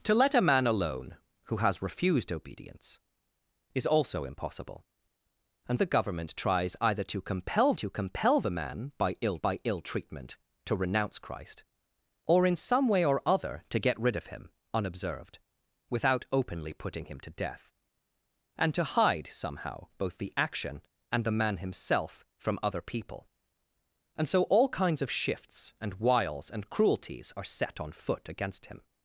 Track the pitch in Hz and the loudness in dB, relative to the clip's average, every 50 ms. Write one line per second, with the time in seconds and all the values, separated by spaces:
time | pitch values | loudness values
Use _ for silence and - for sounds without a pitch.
0 | _ - - 226 - - - 240 196 160 135 131 127 120 113 101 87 78 69 62 | _ 4 4 6 6 6 6 4 6 6 4 4 4 4 2 2 2 0 -2 -4
1 | 65 - - - _ _ _ _ _ - 117 98 113 104 95 - - 90 - - | -8 -10 -14 -18 _ _ _ _ _ -4 -2 2 2 2 2 2 -4 -6 -2 0
2 | 175 185 175 127 95 - 87 78 _ 69 58 - - 50 - - - - - - | 2 4 4 2 2 0 -4 -6 _ -10 -16 -16 -16 -16 -14 -10 -8 -8 -8 -10
3 | _ _ _ _ _ _ _ _ _ _ _ _ _ _ _ 131 - 117 151 156 | _ _ _ _ _ _ _ _ _ _ _ _ _ _ _ 0 4 6 6 4
4 | 143 - - 85 69 65 71 - - 73 - - - - - - _ _ _ _ | 4 2 0 -2 -2 -4 -6 -6 -6 -4 -4 -6 -6 -8 -12 -16 _ _ _ _
5 | _ _ _ _ _ _ _ _ _ _ _ _ _ - 123 120 202 - - 120 | _ _ _ _ _ _ _ _ _ _ _ _ _ -2 0 0 2 2 2 2
6 | 104 104 90 85 82 80 - - - 107 92 90 92 90 - - 117 113 104 98 | 2 2 -2 -4 -4 -6 -6 -2 0 2 2 2 2 0 -2 0 0 0 0 0
7 | 98 - - 101 - - 98 92 - - - 196 247 196 220 - - 98 - - | -4 -4 -4 -6 -4 -2 -4 -4 -4 -2 2 2 4 4 2 0 -4 -6 -4 -4
8 | 98 92 _ - - 233 294 277 160 107 87 82 76 65 67 82 120 143 _ _ | -6 -4 _ 0 2 2 2 4 2 0 -2 -2 -4 -6 -6 -8 -8 -10 _ _
9 | 104 92 92 _ - 107 90 78 - 101 95 - _ 120 101 85 - - - 107 | -2 -2 0 _ -2 -2 -2 0 0 -2 -2 0 _ -4 -4 -2 -4 -4 -6 -6
10 | - _ 80 71 64 60 - _ _ _ _ _ _ - 113 90 92 90 95 107 | -6 _ -12 -12 -10 -12 -14 _ _ _ _ _ _ -2 0 0 0 0 2 0
11 | 107 - - - - - - - - - - - _ _ _ _ _ _ _ _ | 0 0 -6 -8 -8 -8 -10 -10 -10 -12 -12 -14 _ _ _ _ _ _ _ _
12 | _ _ _ _ _ - 170 180 180 185 175 - - - 247 269 277 240 208 185 | _ _ _ _ _ 4 4 6 6 4 4 2 2 2 4 4 4 4 4 4
13 | 170 147 139 - - 151 185 170 - 71 62 76 - _ - 113 - 127 120 - | 4 4 2 2 4 2 2 2 0 -6 -8 -8 -8 _ -2 2 2 2 2 4
14 | 113 123 107 90 - - - - - - _ _ _ _ - 113 104 95 85 90 | 2 2 2 0 -6 -8 -14 -14 -14 -18 _ _ _ _ -2 -2 -2 -2 -4 -4
15 | - 87 76 - - - - - _ _ _ _ _ _ _ _ _ _ 123 113 | -4 -4 -4 -6 -10 -16 -20 -20 _ _ _ _ _ _ _ _ _ _ -2 2
16 | - 135 131 123 - _ - 135 123 - 90 82 76 78 - _ - 95 - 82 | 2 2 2 2 0 _ 0 0 0 0 -4 -6 -6 -8 -10 _ -8 -6 -6 -6
17 | 78 - 76 67 - - 80 - 98 71 - - - - _ _ _ _ _ _ | -8 -8 -12 -12 -12 -12 -6 -6 -6 -6 -6 -10 -18 -20 _ _ _ _ _ _
18 | _ _ _ _ _ _ _ _ _ _ _ - 165 160 147 - 160 - - 233 | _ _ _ _ _ _ _ _ _ _ _ -2 -2 0 0 0 -2 0 2 4
19 | 220 160 98 80 71 - - - - 85 71 71 - 71 50 - - _ _ _ | 4 4 4 2 -4 -4 -4 -2 -2 -2 -6 -6 -8 -8 -8 -10 -14 _ _ _
20 | 98 92 - - 101 - _ 139 147 156 - - - 69 69 73 _ _ _ _ | -4 -4 -2 -6 -8 -4 _ -2 -4 -2 -4 -6 -6 -6 -8 -10 _ _ _ _
21 | _ _ - 120 107 113 107 110 110 107 104 82 95 92 92 - - - 156 104 | _ _ -2 0 0 2 2 2 2 0 0 -2 -4 -4 -4 -2 0 2 0 0
22 | 80 - - - - _ _ _ - 110 104 - - 104 - 87 - - - 117 | 0 -4 -12 -20 -20 _ _ _ -2 -2 -2 0 -2 -2 -2 -4 -8 -6 -8 -8
23 | 98 - - - - _ _ _ _ _ _ _ _ _ _ _ _ _ _ _ | -6 -8 -12 -14 -14 _ _ _ _ _ _ _ _ _ _ _ _ _ _ _
24 | _ _ _ - 156 - - 185 180 - 180 220 269 262 - - 196 175 160 - | _ _ _ -2 0 2 2 2 4 4 4 4 4 4 2 0 0 0 2 0
25 | 139 - - - - - 95 - - _ - - - - _ _ - 104 98 95 | -2 -2 -2 -2 -2 -2 -4 -4 -6 _ -4 -4 -4 -4 _ _ -8 -6 -6 0
26 | 107 123 127 120 98 80 76 71 - - - 110 101 _ - - 220 196 131 - | 2 4 4 4 2 0 -4 -6 -8 -6 -6 -8 -8 _ 0 2 4 4 4 0
27 | - - 69 58 - - - 101 92 - - - - - - - 82 76 78 - | -2 -8 -8 -4 -6 -4 -4 -4 -2 -2 0 0 0 -2 -4 -8 -8 -8 -8 -6
28 | - - - - _ - 92 - 101 98 - - - - 107 - _ _ _ _ | -2 -2 -2 -2 _ -12 -6 -4 -4 -4 -4 -8 -10 -10 -16 -18 _ _ _ _